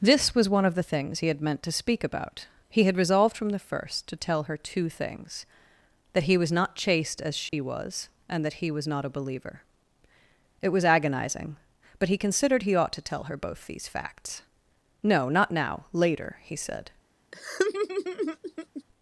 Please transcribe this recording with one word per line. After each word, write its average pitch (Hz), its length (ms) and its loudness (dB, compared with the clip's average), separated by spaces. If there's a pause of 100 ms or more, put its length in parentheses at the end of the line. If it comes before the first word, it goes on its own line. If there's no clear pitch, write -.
This 277 300 6
was 220 160 4
one 196 160 4
of 180 80 4
the 180 80 0
things 147 380 -4
he 165 80 0
had 151 160 0
meant 151 180 -2
to 165 100 -6
speak - 320 0
about. - 440 -6 (240)
He 220 140 6
had 185 120 4
resolved 190 400 4
from 208 140 -2
the 202 80 -2
first - 480 -6
to - 100 -10
tell 156 280 -2
her 151 140 -6
two - 320 -4
things, - 560 -8 (680)
that 170 120 4
he 185 120 6
was 170 160 2
not 175 240 2
chaste 165 440 0
as 151 160 -4
she - 240 -4
was, 127 480 -8 (200)
and 165 160 -2
that 151 100 -2
he 165 160 -2
was 147 160 -4
not 143 180 -2
a 135 60 -4
believer. 135 520 -8 (1000)
It 196 60 2
was 180 160 4
agonizing, 147 720 2 (420)
but 185 100 2
he 196 80 4
considered 240 460 2
he 190 140 2
ought 160 160 2
to - 80 -10
tell - 240 -6
her 151 120 -8
both - 300 -10
these - 220 -12
facts. - 540 -10 (600)
"No, 160 260 4
not 175 220 2
now, 147 420 -2
later!" 170 520 0
he 165 100 -10
said. - 380 -10 (2000)